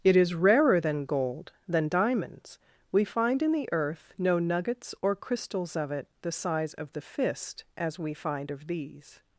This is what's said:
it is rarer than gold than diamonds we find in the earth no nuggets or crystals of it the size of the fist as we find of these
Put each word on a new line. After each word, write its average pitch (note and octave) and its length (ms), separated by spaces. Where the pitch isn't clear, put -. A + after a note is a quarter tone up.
it F#3 140
is F3 160
rarer G3 480
than D3 240
gold C3+ 480
than D#3+ 220
diamonds G3 680
we G#3 140
find A#3 380
in D#4 100
the D4+ 180
earth D#3 480
no F3+ 220
nuggets F3 640
or G3 120
crystals F#3+ 640
of D3 160
it C#3+ 160
the E3+ 100
size D#3+ 400
of - 220
the D3 80
fist - 640
as E3 240
we D#3 140
find D3 360
of C#3+ 160
these D3 540